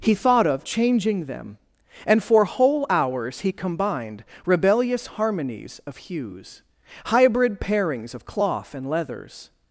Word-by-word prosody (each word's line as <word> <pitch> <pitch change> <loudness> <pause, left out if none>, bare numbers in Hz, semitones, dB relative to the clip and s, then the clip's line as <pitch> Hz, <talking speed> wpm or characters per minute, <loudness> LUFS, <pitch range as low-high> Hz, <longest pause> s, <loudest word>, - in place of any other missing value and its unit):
He 220 -1 +3
thought 245 0 +4
of 140 -1 -2
changing 220 -6 0
them 110 -6 -12 0.5
and 215 +1 +5
for 220 -2 +5
whole 280 +7 +2
hours 130 -1 -1
he 195 -2 -1
combined 170 - -5 0.2
rebellious 220 +7 +2
harmonies 170 - -5
of 140 - -12
hues, 110 - -11 0.4
hybrid 245 -2 +4
pairings 160 - -2
of 125 - -14
cloth 200 -7 -3
and 135 -1 -8
leathers. 155 -2 -6
190 Hz, 130 wpm, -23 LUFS, 135-225 Hz, 0.5 s, and